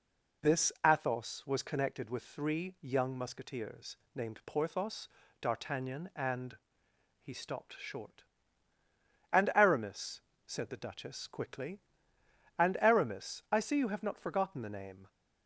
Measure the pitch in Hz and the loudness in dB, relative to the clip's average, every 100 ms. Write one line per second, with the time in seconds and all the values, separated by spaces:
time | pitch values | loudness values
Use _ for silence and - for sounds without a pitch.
0 | _ _ _ _ 151 165 - - 160 156 | _ _ _ _ 4 4 2 4 4 4
1 | 143 117 - - - 135 - 139 135 - | 2 -2 -4 -12 -2 -2 -2 -2 -2 -2
2 | 113 120 - - 147 156 185 180 139 131 | -6 -6 -8 -4 -2 -2 -4 -10 -2 0
3 | 131 131 123 - - 131 107 - - - | 0 -4 -8 -8 -8 -6 -6 -8 -16 -18
4 | _ - 113 107 - 147 160 180 214 - | _ -8 -6 -8 -4 -2 -2 -2 -6 -8
5 | - - - _ - 113 - 139 131 135 | -14 -20 -20 _ -2 -2 -2 -4 -4 -6
6 | 180 - 131 123 127 - _ _ _ _ | -8 -4 -2 -2 -6 -12 _ _ _ _
7 | _ _ - 127 - 131 - - - 131 | _ _ -14 -12 -8 -10 -10 -14 -10 -10
8 | 104 - _ _ _ _ _ _ _ _ | -12 -18 _ _ _ _ _ _ _ _
9 | _ _ _ 180 202 - 202 139 104 - | _ _ _ 4 6 6 8 6 0 -8
10 | - - _ _ - - 117 123 113 - | -10 -12 _ _ -10 -8 -6 -8 -8 -10
11 | - - - - 131 - 135 202 _ _ | -12 -12 -12 -8 -8 -6 -8 -10 _ _
12 | _ _ _ _ _ - 175 185 214 233 | _ _ _ _ _ 4 4 6 6 8
13 | 131 95 - - _ 214 220 294 240 202 | 4 -2 -8 -12 _ 0 2 0 2 0
14 | 208 - - 190 185 139 107 101 98 95 | -4 -4 -2 0 0 -2 -6 -6 -8 -12
15 | 95 _ _ _ | -20 _ _ _